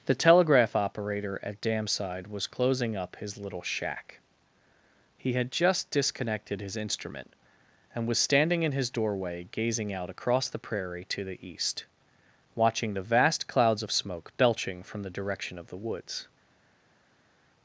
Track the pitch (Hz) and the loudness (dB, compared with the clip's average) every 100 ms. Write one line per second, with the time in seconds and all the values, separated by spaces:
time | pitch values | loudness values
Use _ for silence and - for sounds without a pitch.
0 | - 127 165 175 165 135 113 110 101 - | 0 4 8 8 8 6 6 2 0 -2
1 | 104 101 101 98 - 101 113 110 107 - | -4 -2 -2 -4 -6 -4 0 0 -2 -2
2 | 95 92 98 104 - - 127 127 117 107 | -4 -6 -8 -8 -8 0 2 2 0 -2
3 | 90 - 104 101 98 92 - - 85 69 | -6 -8 -10 -8 -8 -8 -6 -6 -6 -6
4 | - - _ _ _ _ _ _ _ _ | -12 -20 _ _ _ _ _ _ _ _
5 | _ _ 135 123 123 - 135 - - 143 | _ _ -2 0 -2 2 2 2 -2 0
6 | 135 - 113 107 - 98 101 107 107 - | 0 -2 -4 -4 -4 -6 -4 -6 -6 -6
7 | - 69 - _ _ _ _ _ _ 120 | -8 -10 -14 _ _ _ _ _ _ -4
8 | 113 113 - 143 160 170 160 139 123 123 | 0 0 4 4 4 2 2 0 -2 0
9 | 110 98 92 87 90 - 113 117 104 95 | 0 0 -4 -6 -6 -2 -2 0 -2 -4
10 | 87 - - 127 - - - 107 92 87 | -6 -4 0 0 0 -8 -4 -4 -4 -8
11 | 92 - 95 90 90 85 - - - _ | -6 -6 -6 -8 -10 -6 -4 -6 -14 _
12 | _ _ _ _ _ - 113 - 110 98 | _ _ _ _ _ 2 2 2 -2 -4
13 | 95 117 143 - - 135 117 107 110 - | 2 4 4 2 -2 4 4 2 -2 -4
14 | 101 87 - - 123 113 - 90 - 104 | -4 -10 -10 4 4 4 -4 -8 -10 -8
15 | 98 92 98 98 - 90 85 95 110 92 | -6 -6 -4 -4 -6 -10 -12 -8 -6 -6
16 | - - - _ _ _ _ _ _ _ | -8 -12 -12 _ _ _ _ _ _ _
17 | _ _ _ _ _ _ | _ _ _ _ _ _